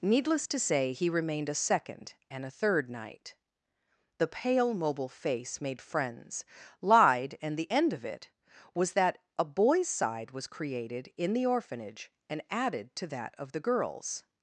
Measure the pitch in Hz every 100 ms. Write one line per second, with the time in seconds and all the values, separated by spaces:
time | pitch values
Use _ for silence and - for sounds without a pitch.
0 | 185 247 277 311 - 277 - 147 131 131
1 | 175 165 160 151 147 147 - 180 - -
2 | - - _ 135 135 - 214 175 123 120
3 | 110 - - - _ _ _ _ _ _
4 | _ _ 165 - 254 254 247 214 156 139
5 | 131 - 160 120 123 - 143 131 - 160
6 | 131 117 - - - - - _ 185 226
7 | 170 123 139 160 151 151 165 247 330 151
8 | 113 - - _ _ - - 170 180 196
9 | 180 - _ - 160 143 220 349 359 -
10 | 113 113 113 131 - - 151 127 113 120
11 | 131 - 175 233 254 247 - 123 107 107
12 | - _ _ 156 - 220 254 135 123 -
13 | 170 135 113 - 139 156 233 247 110 69
14 | - - _ _